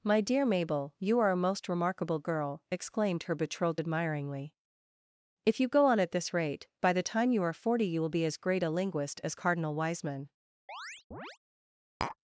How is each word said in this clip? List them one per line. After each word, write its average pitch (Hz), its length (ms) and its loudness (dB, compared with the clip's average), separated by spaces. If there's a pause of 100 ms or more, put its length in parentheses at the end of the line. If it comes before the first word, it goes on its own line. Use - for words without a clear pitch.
"My 208 160 4
dear 254 280 2
Mabel, 160 500 0
you 214 220 2
are 214 100 6
a 180 160 2
most 190 240 -2
remarkable 175 480 0
girl," 151 540 -4
exclaimed 185 520 -2
her 170 120 -2
betrothed 165 460 -2
admiringly. 151 760 -4 (920)
"If 220 140 4
you 254 80 2
go 285 200 6
on 247 120 6
at 180 140 2
this 175 200 -2
rate, 160 360 -2 (120)
by 185 120 4
the 180 100 2
time 240 300 0
you 214 100 2
are 165 100 0
forty 233 340 0
you 165 140 0
will 160 80 0
be 165 160 0
as 156 120 -2
great 185 260 0
a 165 80 0
linguist 160 540 -2
as 156 100 -4
Cardinal 170 420 0
Wiseman." 151 540 -4 (2000)